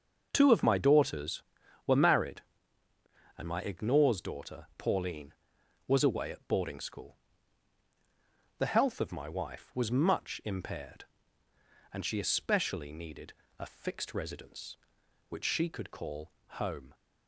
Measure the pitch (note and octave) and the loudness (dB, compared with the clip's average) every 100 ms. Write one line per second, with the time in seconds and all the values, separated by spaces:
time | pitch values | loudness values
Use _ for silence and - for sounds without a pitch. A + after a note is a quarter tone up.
0 | _ _ _ - C#4 G#3 A#2 G2 C#3 D3+ | _ _ _ 4 6 8 6 6 8 6
1 | C3+ D2+ D2 - _ _ _ - - C3+ | 6 -2 -6 -10 _ _ _ -10 2 4
2 | E3+ C#3 D2 - _ _ _ _ _ _ | 6 4 0 -6 _ _ _ _ _ _
3 | _ _ - - E2 E2+ G2+ F#2 G#2+ C#3+ | _ _ -20 -10 -4 -4 -4 -4 2 4
4 | C#3+ G2+ F#2+ C#2+ - D#2 - - - F#2+ | 4 2 -4 -8 -10 -14 -16 -4 0 0
5 | F2+ D#2 C#2+ _ _ _ _ _ - C3+ | 0 -6 -12 _ _ _ _ _ 0 2
6 | C3+ F2 D2 D#2+ _ G2+ D#2 C#2+ - - | 4 0 -6 -8 _ -2 -2 -6 -10 -12
7 | C#2 _ _ _ _ _ _ _ _ _ | -16 _ _ _ _ _ _ _ _ _
8 | _ _ _ _ _ _ C3 - - - | _ _ _ _ _ _ 2 4 4 0
9 | G#2 E2 D2 F2+ D#2 C2 - B2 A2 B2+ | -4 -4 -4 -4 -6 -8 -8 -4 0 2
10 | F3+ F3 - - G#2+ F#2+ F2 E2 C2+ - | 2 0 -2 -8 -4 -4 -4 -8 -10 -16
11 | - _ _ _ _ _ _ _ _ G2+ | -20 _ _ _ _ _ _ _ _ -8
12 | - G#2 F#2 - - G2+ - F2 D2 D#2+ | -4 -2 -2 -2 0 0 0 -6 -8 -8
13 | E2 D#2 D#2 - _ _ - - - - | -8 -10 -14 -18 _ _ -12 -8 -8 -8
14 | - G#2 D#2 F2 - - - - _ _ | -6 -4 -6 -8 -12 -14 -14 -16 _ _
15 | _ _ _ E2 - - - - F#2+ - | _ _ _ -6 -4 -2 -2 -4 -10 -6
16 | D#2 D2 D2+ _ _ - G#2 D#2 C2+ - | -6 -6 -10 _ _ -4 -4 -4 -10 -20
17 | _ _ | _ _